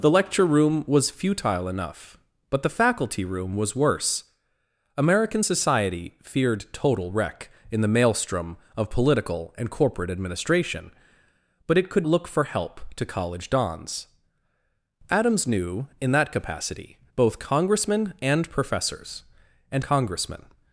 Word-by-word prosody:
The 150 +4 +7
lecture 190 -1 +4
room 150 0 +4
was 140 0 +4
futile 185 - -1
enough, 90 -4 -8 0.3
but 135 0 -1
the 165 - 0
faculty 235 - +2
room 95 +1 -5
was 105 0 -1
worse. 145 +3 +1 0.7
American 210 +8 +3
society 110 - +1
feared 120 -7 -1
total 115 -11 -1
wreck 105 +1 -3 0.2
in 110 -1 -1
the 105 0 +2
maelstrom 100 -8 +2 0.2
of 110 -1 -2
political 120 - 0
and - - -5
corporate 90 +1 0
administration, 95 - -1 0.8
but 165 - +4
it 185 0 +3
could 195 -6 +1
look 175 +2 +2
for 150 -2 +1
help - - -6
to - - -4
college 90 -1 -7
dons. 125 -12 -2 1.0
Adams 215 - +3
knew, 95 +2 -2
in 130 -1 +1
that 150 +1 +3
capacity, - - -6 0.2
both 120 -3 +3
Congressmen 210 +5 +1
and 145 +5 +2
professors, 140 - -3 0.5
and 135 0 -1
Congressmen. 125 - -1
135 Hz, 130 wpm, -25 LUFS, -, 1.0 s, The